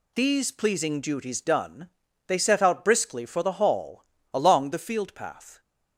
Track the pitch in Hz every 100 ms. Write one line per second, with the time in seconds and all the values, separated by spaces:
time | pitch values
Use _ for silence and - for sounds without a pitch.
0 | _ - 269 277 247 - 214 180 156 147
1 | 139 143 127 120 - 147 85 95 175 _
2 | _ _ - 185 - 208 190 156 196 226
3 | - 123 120 175 180 180 202 104 73 80
4 | _ _ _ 135 156 147 139 160 - 220
5 | 196 - 90 - - - _ _ _